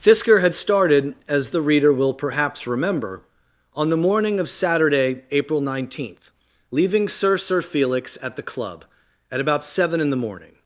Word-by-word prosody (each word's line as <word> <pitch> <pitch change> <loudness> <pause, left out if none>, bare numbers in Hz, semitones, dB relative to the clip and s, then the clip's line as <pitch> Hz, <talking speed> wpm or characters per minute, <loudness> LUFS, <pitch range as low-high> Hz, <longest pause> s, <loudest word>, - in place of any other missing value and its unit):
Fisker 235 - +6
had 180 -2 +3
started, 150 -10 +2
as 145 -2 -1
the 170 - -1
reader 150 -1 +4
will 135 -1 0
perhaps 145 +1 -3
remember, 120 - -4 0.5
on 155 +2 -1
the 165 0 0
morning 210 +2 +1
of 180 - -3
Saturday, 145 -7 +2
April 145 +1 -1
nineteenth, 135 -2 -7 0.4
leaving 205 +2 +1
Sir 195 0 +1
Sir 185 -1 0
Felix 130 -5 -2
at - - -9
the - - -9
Club - - -10 0.5
at 130 - -4
about 145 +1 0
seven 170 +2 +3
in 150 - 0
the 135 - -2
morning. 100 -9 -8
150 Hz, 165 wpm, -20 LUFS, 135-180 Hz, 0.5 s, Fisker